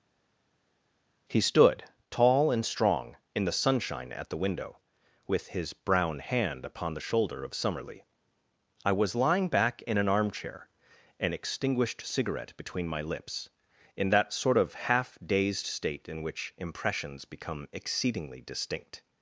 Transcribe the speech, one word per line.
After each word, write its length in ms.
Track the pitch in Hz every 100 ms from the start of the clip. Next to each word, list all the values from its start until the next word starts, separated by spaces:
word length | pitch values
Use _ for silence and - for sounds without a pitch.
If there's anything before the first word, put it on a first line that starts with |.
| _ _ _ _ _ _ _ _ _ _ _ _ _
He 120 | 117
stood, 420 | - 156 117 - - _ _
tall 400 | - 120 135 151
and 140 | 117
strong, 540 | 113 - 110 76 58 60 _
in 100 | 101
the 80 | 92
sunshine 600 | - 135 131 - 65 62
at 160 | - 78
the 80 | 80
window, 400 | 95 80 - - _ _ _ _ -
with 200 | 95 -
his 260 | 95 80
brown 460 | - - 92 85 73
hand 440 | - 123 92 67
upon 300 | 65 - 85
the 80 | 76
shoulder 420 | - 113 104 67
of 100 | 65
Summerlee. 500 | - 110 78 64 107 _ _ _ _ _ _ _ _ 101
I 80 |
was 200 | 98 101
lying 360 | 117 135 185 190
back 320 | 101 117 -
in 160 | - 104
an 100 | 101
armchair, 640 | 101 107 - - - - _ _ - _ _
an 140 | 87
extinguished 720 | 85 - - 135 123 117 - -
cigarette 480 | - 107 71 58 -
between 320 | - 92 85
my 140 | 80
lips, 480 | 78 82 - - - _ _ _ - -
in 120 | 95
that 220 | 104 -
sort 240 | - 131 120
of 180 | 90
half 440 | - - 123 127 -
dazed 420 | 82 98 98 98 -
state 420 | - 85 73 -
in 140 | 80
which 320 | 78 - - _
impressions 680 | 87 - 110 - 73 69 -
become 420 | 76 - 78 73
exceedingly 680 | 85 - - 127 110 73 64
distinct. 640 | 64 67 - - _ - _ _